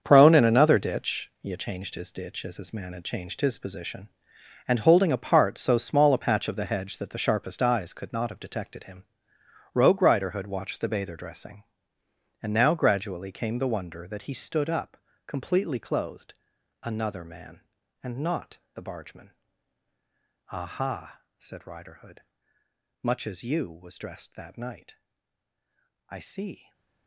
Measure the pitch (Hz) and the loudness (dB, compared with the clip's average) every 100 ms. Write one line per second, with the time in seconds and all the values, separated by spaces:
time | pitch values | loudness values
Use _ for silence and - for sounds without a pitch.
0 | - 139 151 160 117 117 156 113 95 90 | 10 10 12 10 6 6 6 4 2 -4
1 | - - - _ 101 90 - 92 98 - | -4 -8 -10 _ -8 -8 -6 -8 -8 -8
2 | 90 - 90 - 101 87 95 110 90 90 | -8 -8 -10 -10 -10 -8 -8 -8 -8 -10
3 | - 107 90 - 139 - 98 92 87 95 | -6 -6 -6 -2 0 0 -4 -8 -10 -10
4 | 101 _ _ _ - - - 120 160 175 | -16 _ _ _ -20 -14 -2 4 6 6
5 | 185 127 - 160 101 - - 120 - 143 | 6 0 4 4 4 0 2 2 2 4
6 | 147 131 - 107 - 104 95 101 95 - | 4 4 2 0 0 -4 -2 -4 -4 -8
7 | 101 - - 107 95 - 123 117 87 - | -8 -2 0 0 -2 -2 0 0 -2 -10
8 | 98 117 117 98 - 117 98 - - 92 | -8 -6 -6 -8 -8 -8 -8 -12 -16 -18
9 | _ _ _ _ _ - _ 123 135 190 | _ _ _ _ _ -20 _ 4 4 6
10 | 175 110 95 98 95 95 95 - 110 107 | 4 4 0 -4 -6 -6 -6 -6 -2 -2
11 | 95 82 87 85 - 104 _ _ _ _ | -4 -8 -10 -12 -14 -18 _ _ _ _
12 | _ _ _ _ 107 107 131 170 127 98 | _ _ _ _ -2 2 4 4 2 2
13 | 104 90 95 - 113 120 131 107 90 85 | -2 -8 -10 -6 -4 -2 -2 -2 -4 -12
14 | 90 104 - 131 - 156 147 165 - _ | -10 -10 -8 -6 -4 -2 -2 -4 -6 _
15 | _ _ - 139 - 180 180 123 - 139 | _ _ -10 -10 0 0 0 -6 -2 -2
16 | 85 90 - - _ _ _ _ 117 110 | -2 -10 -20 -20 _ _ _ _ -6 -2
17 | 110 98 82 85 82 85 _ _ _ _ | -4 -4 -12 -14 -16 -20 _ _ _ _
18 | 127 120 160 151 - - _ - 92 85 | -10 -6 -4 -4 -8 -20 _ -14 -12 -12
19 | 78 - 101 _ _ _ _ _ _ _ | -14 -20 -20 _ _ _ _ _ _ _
20 | _ _ _ _ _ 92 90 - 135 98 | _ _ _ _ _ -10 -10 -6 -6 -6
21 | 71 - _ _ - 107 - 85 87 - | -12 -20 _ _ -16 -14 -14 -16 -16 -20
22 | 101 87 _ _ _ _ _ _ _ _ | -20 -20 _ _ _ _ _ _ _ _
23 | 123 123 110 92 117 156 98 82 90 - | -4 -2 -4 -8 -4 -4 -4 -10 -16 -12
24 | 95 - - - 85 117 123 113 - - | -12 -12 -16 -16 -16 -12 -12 -12 -20 -20
25 | _ _ _ _ _ _ _ _ _ _ | _ _ _ _ _ _ _ _ _ _
26 | _ 92 - - 202 - _ _ _ _ | _ -12 -10 -8 -10 -12 _ _ _ _